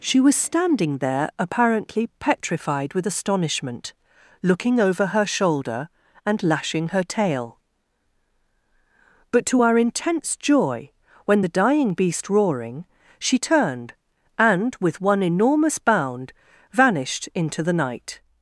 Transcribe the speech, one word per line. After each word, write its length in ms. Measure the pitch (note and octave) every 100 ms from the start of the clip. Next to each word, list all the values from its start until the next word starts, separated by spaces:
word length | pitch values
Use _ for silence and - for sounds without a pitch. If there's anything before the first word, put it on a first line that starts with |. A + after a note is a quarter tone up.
She 160 | - C4
was 160 | C4+
standing 600 | - - E4 F4+ C4+ D#3+ C#3
there 320 | C3 C3 D3+ -
apparently 680 | F3 - A#3+ A3 - G#3+ A3+ _
petrified 800 | - - - E3+ - C#3+ C#3+
with 100 | F#3
astonishment, 880 | F#3+ - - G3 D#3+ - C3 A#2+ - _ _ _ _ _
looking 380 | F3+ F3+ B3 B3
over 340 | G3 F3+ G3
her 140 | G#3 G3+
shoulder, 640 | - F#3+ D3 B2+ A2+ D#3 _ _ _
and 160 | G#3 G#3+
lashing 480 | A#3+ D3 - D#3+ E3
her 140 | F#3+
tail; 560 | F3 - G3+ C3+ A#2 _ _ _ _ _ _ _ _ _ _ _ _ _ _ _ _ _ _
but 160 | A#3+
to 160 | - B3+
our 180 | A#3 A#3
intense 600 | A#3 - E4+ E4 - -
joy, 540 | - C#4+ D#3+ A#2 B2+ _ _ _ -
when 160 | G#3
the 120 | F#3
dying 420 | F#3 A3 D4+ B3
beast 360 | F3+ F#3 - -
roaring, 560 | G3+ G3 C3 A#2 C3 - _ _ _
she 220 | - B3+
turned, 540 | - D#4+ F#3+ B2 A#2+ - _ _ _ -
and, 380 | A3 F3+ A#3+ -
with 200 | F3 -
one 200 | F#3+ G3+
enormous 600 | F3+ F3 A#3 D4+ D#4 -
bound, 520 | - G#3+ C3+ B2 C3 _ _ _ _
vanished 560 | G#3 C4 F3 - - -
into 300 | F#3+ D#3 D3+
the 100 | D#3+
night. 460 | F3 C3+ A#2+ - - _ _